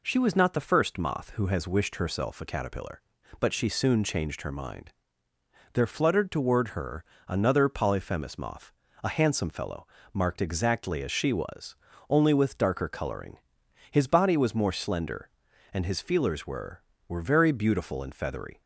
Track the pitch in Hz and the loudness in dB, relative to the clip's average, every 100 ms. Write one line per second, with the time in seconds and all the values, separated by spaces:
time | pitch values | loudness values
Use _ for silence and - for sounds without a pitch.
0 | - 254 247 180 185 151 - 170 - - | 0 2 4 4 2 2 2 2 2 -2
1 | 78 - - - 95 92 85 98 101 - | -4 -4 -8 -4 0 0 2 0 0 -2
2 | 85 - 64 - 78 71 64 - - - | -4 -2 -6 -8 -8 -6 -6 -8 -10 -14
3 | _ _ _ - 117 - 113 - 131 117 | _ _ _ -4 -2 0 -2 0 2 2
4 | 101 82 78 67 76 71 65 50 - _ | 0 -2 -4 -6 -8 -8 -10 -12 -18 _
5 | _ _ _ _ _ _ _ - 117 - | _ _ _ _ _ _ _ 0 0 2
6 | 160 190 196 160 123 123 117 - 65 73 | 2 2 0 0 2 2 0 -6 -8 -10
7 | _ _ - 92 113 139 139 - 104 98 | _ _ -4 2 4 4 2 2 2 2
8 | - 85 67 - 58 50 - _ _ - | 0 -6 -4 -8 -10 -10 -20 _ _ -8
9 | 107 - 156 - 85 - 52 - - - | -4 2 2 2 -4 -4 -8 -8 -14 -20
10 | - 98 90 - 87 82 117 117 - 78 | -8 -2 -2 0 -4 0 0 0 -2 -4
11 | 69 - 147 101 - - - - _ - | -4 -2 0 0 -2 -10 -18 -20 _ -20
12 | - 147 151 143 139 - 98 90 85 - | 0 4 6 4 2 2 0 2 -4 -4
13 | 71 52 50 - _ _ _ _ - 147 | -6 -6 -12 -16 _ _ _ _ 0 0
14 | 135 170 196 160 120 113 104 - - 87 | 4 4 6 4 2 2 0 0 -2 -2
15 | 82 50 - _ _ _ _ 98 87 92 | -2 -8 -12 _ _ _ _ -4 -2 -4
16 | - 175 117 76 - 65 50 - _ _ | -2 0 0 -2 -8 -8 -10 -14 _ _
17 | _ 87 85 151 165 127 107 95 - 67 | _ -6 2 4 4 4 2 2 -2 -6
18 | 67 - 69 65 50 - | -8 -6 -6 -6 -12 -14